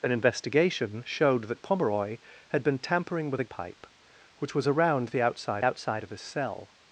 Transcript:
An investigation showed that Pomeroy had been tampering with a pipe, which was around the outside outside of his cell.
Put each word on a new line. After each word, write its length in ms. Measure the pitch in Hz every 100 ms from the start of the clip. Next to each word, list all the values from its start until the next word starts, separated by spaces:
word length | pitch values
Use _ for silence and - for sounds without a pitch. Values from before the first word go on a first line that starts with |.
An 80 | 127
investigation 920 | 123 120 - 117 135 175 - 110 110
showed 420 | - - 147 127 107
that 140 | 117
Pomeroy 560 | - 190 131 104 101 113 - - -
had 140 | 147
been 160 | 135 135
tampering 500 | - 175 170 170 151
with 120 | 131
a 100 |
pipe, 420 | 117 - 90 - - _ - - - -
which 160 | 143
was 120 | 151 139
around 440 | 143 165 139 117
the 120 | 135
outside 420 | 120 - - 104
outside 400 | 123 - - 110
of 80 | 104
his 120 | 104
cell. 480 | - 151 127 95 98 _ _